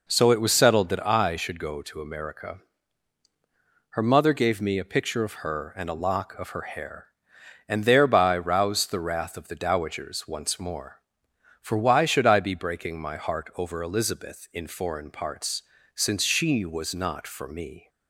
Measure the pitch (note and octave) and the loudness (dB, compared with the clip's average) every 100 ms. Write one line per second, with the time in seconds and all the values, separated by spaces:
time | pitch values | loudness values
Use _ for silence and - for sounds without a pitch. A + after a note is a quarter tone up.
0 | _ - A#2+ A#2 A2 - B2+ A2 F2+ F#2+ | _ 6 6 6 4 6 6 6 2 -2
1 | G#2 A2+ F#2+ E2+ - D#2+ D#2+ D2 - D#2+ | 2 2 2 -2 -8 -8 -8 -8 -10 -12
2 | D2+ D#2 D2+ - F#2+ F#2+ _ _ _ _ | -10 -8 -10 -10 -14 -14 _ _ _ _
3 | _ _ _ _ _ _ _ _ _ - | _ _ _ _ _ _ _ _ _ -2
4 | A2+ C3+ D3+ C#3+ A#2 G#2 G2+ G2 F2+ C#3 | 4 6 6 4 2 2 0 -2 0 -2
5 | - A#2+ G#2+ - D#2+ D#2 D2 - E2+ E2 | -2 -4 -4 -6 -6 -6 -6 -8 -8 -4
6 | F#2 F#2+ F2+ - F#2 - - - D2 - | -2 -2 -4 -12 -10 -10 -10 -12 -12 -14
7 | - _ _ - - - - G#2+ G#2+ C3 | -20 _ _ -20 -20 -20 -6 0 6 6
8 | C#3+ G2+ F#2 F2+ E2+ F2+ G2+ G#2 - G2 | 8 6 6 2 2 2 2 0 -4 -4
9 | E2+ E2 D#2+ - D#2+ D#2+ F2 F2+ D#2+ - | -4 -4 -6 -12 -14 -6 0 0 -2 -8
10 | C#2 - - D2+ C#2+ - F2+ D#2+ C2+ - | -10 -12 -10 -8 -8 -6 -6 -8 -12 -20
11 | _ _ _ _ _ _ - A2 A#2+ C3 | _ _ _ _ _ _ -4 0 4 4
12 | D#3+ - A#2+ G#2 F#2+ F2+ F2 E2+ F2+ E2 | 4 4 6 6 4 -4 -6 -6 -8 -8
13 | D2+ D2+ - D#2+ - - F2+ E2+ E2+ G2+ | -8 -6 -6 -6 -8 -8 -6 -6 -2 -2
14 | A2 F#2 - - - F2+ D#2 - F2+ D2+ | -2 -4 -10 -16 -12 -12 -10 -6 -6 -6
15 | D2 - D#2 C#2 - - _ _ _ - | -10 -8 -8 -6 -8 -8 _ _ _ -6
16 | - G2+ - - E3 B2+ F2 D#2+ D#2 F2+ | -4 -2 0 0 2 0 -2 -6 -6 -4
17 | F#2 D2 - - C2+ D#2+ D2 D2+ _ _ | -4 -4 -12 -12 -12 -10 -10 -14 _ _